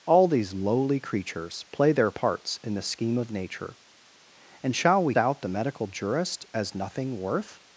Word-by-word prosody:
All 180 +3 +8
these 115 - +1
lowly 125 +9 +1
creatures 90 -8 -6
play 145 +2 +5
their - - +4
parts - - -1
in 105 - -4
the 100 - -3
scheme 115 +5 -1
of 120 -2 -3
nature; 95 -4 -7 0.9
and 130 -2 0
shall 180 +7 +5
we 135 -6 +2
out 140 - +3
the - - -4
medical 110 +4 -3
jurist 160 - -2
as 105 -3 -3
nothing 120 +6 -5
worth?" 95 +1 -4
115 Hz, 170 wpm, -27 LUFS, 100-140 Hz, 0.9 s, All